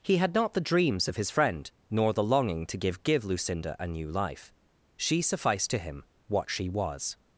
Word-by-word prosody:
He 195 -2 +3
had 185 -1 +2
not 225 -1 +2
the 185 -5 -1
dreams 165 - +3
of - - -3
his 105 -3 -1
friend 125 - +1 0.2
nor 110 0 +3
the 105 - +1
longing 105 -9 +2
to - - -6
give 95 -1 -3
give 155 -7 +2
Lucinda 90 -4 -3
a 90 - -5
new 80 -2 -6
life. 90 -4 -5 0.4
She 160 +2 +2
sufficed 105 - +1
to 125 - +1
him 75 -7 -11 0.2
what - - -1
she 95 - -2
was. 90 -8 -3
100 Hz, 205 wpm, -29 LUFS, -, 0.4 s, He